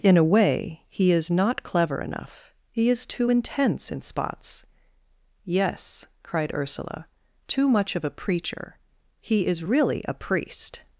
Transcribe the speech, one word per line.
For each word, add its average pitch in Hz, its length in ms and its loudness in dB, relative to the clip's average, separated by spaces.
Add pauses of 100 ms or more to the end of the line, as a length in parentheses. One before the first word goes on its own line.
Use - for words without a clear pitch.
In 190 160 8
a 165 60 6
way, 160 640 2
he 180 220 2
is 165 180 2
not 190 340 0
clever 165 380 0
enough, - 520 -10 (180)
he 226 180 0
is 240 160 0
too 240 260 -2
intense 240 640 0
in 131 100 -6
spots." - 640 -8 (800)
"Yes," 180 640 -2 (160)
cried 156 320 -2
Ursula, - 540 -6 (400)
"too 277 200 2
much 208 280 2
of 156 80 -2
a 147 60 -2
preacher. - 680 -6 (420)
He 214 260 2
is 170 180 0
really 196 440 2
a 127 80 -4
priest." - 680 -6 (180)